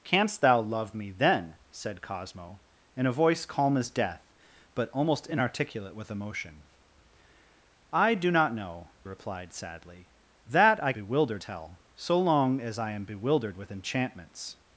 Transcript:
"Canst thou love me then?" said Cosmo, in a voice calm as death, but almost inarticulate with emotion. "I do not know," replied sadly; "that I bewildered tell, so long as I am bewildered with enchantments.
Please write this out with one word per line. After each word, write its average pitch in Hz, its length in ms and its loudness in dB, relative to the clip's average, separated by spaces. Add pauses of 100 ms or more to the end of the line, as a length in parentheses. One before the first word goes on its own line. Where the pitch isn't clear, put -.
"Canst 208 380 2
thou 127 180 8
love 110 340 -2
me 104 180 -8
then?" 95 440 2 (160)
said 104 300 -10
Cosmo, 92 580 -10 (360)
in 127 100 0
a 131 60 4
voice 160 340 2
calm 139 320 0
as 123 120 -2
death, 92 380 -2 (480)
but 120 140 -2
almost 147 380 0
inarticulate 117 680 -4
with 107 160 -12
emotion. 101 520 -10 (1300)
"I 202 200 4
do 180 160 2
not 160 240 4
know," 85 360 -8 (120)
replied 95 520 -10
sadly; 87 540 -14 (380)
"that 185 380 6
I 139 80 2
bewildered 113 520 0
tell, 85 380 -12 (180)
so 175 240 2
long 143 400 4
as 117 180 -6
I 110 140 -4
am 104 120 -6
bewildered 107 520 -2
with 98 160 -12
enchantments. 98 840 -6 (200)